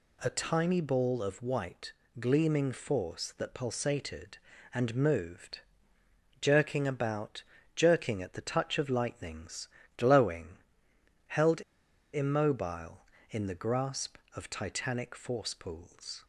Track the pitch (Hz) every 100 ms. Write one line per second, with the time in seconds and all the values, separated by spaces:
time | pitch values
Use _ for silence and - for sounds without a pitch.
0 | _ _ 123 - - 165 170 180 143 131
1 | 123 127 98 95 120 127 90 - - -
2 | _ 117 120 147 160 151 139 117 - 139
3 | 85 - - - - - 123 - 147 143
4 | - 76 - - - - - 123 120 117
5 | 147 127 85 87 - - _ _ _ _
6 | _ _ _ _ 143 147 147 147 139 127
7 | 113 107 110 - - - _ - 165 165
8 | - 101 90 - - 165 - - 139 123
9 | 120 - 85 80 82 - - - - -
10 | 120 139 104 85 82 92 _ _ _ _
11 | _ _ _ - 160 165 - _ _ _
12 | _ 147 139 147 151 120 90 85 82 92
13 | _ - _ 113 98 87 113 123 135 135
14 | - - _ - - - 101 - - 123
15 | - - - 120 - - 98 82 87 -
16 | - -